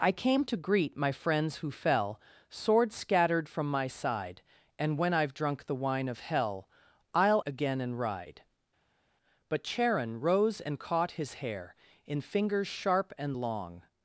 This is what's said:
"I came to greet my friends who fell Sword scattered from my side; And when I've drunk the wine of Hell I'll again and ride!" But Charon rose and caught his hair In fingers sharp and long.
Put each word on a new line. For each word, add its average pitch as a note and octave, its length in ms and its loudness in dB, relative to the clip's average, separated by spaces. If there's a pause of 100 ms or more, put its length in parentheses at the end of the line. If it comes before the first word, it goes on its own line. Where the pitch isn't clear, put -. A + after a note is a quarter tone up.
"I F#3+ 80 4
came C4 340 2
to B3 120 -4
greet F3+ 400 0
my C#3 140 0
friends D#3 460 0
who D#3 120 -6
fell A#2 500 0 (300)
Sword A3+ 420 2
scattered E3+ 560 2
from D3 220 -2
my C3+ 160 0
side; G#2+ 560 -4 (380)
And D3+ 180 0
when F3 160 2
I've D3+ 220 0
drunk D3 320 -2
the C#3+ 80 -2
wine C3 320 0
of B2 140 -6
Hell G#2+ 460 0 (460)
I'll G3+ 320 4
again C3+ 340 -2
and B2 180 -4
ride!" F#2+ 440 -4 (1080)
But D3+ 120 -2
Charon C#3+ 560 0
rose G3 400 4
and D3 200 -4
caught E3+ 420 -2
his C#3+ 140 -4 (100)
hair G2 300 -6 (320)
In D3 160 -2
fingers G3+ 440 0
sharp F#3+ 520 0
and C#3+ 180 -4
long. G2+ 460 -4 (240)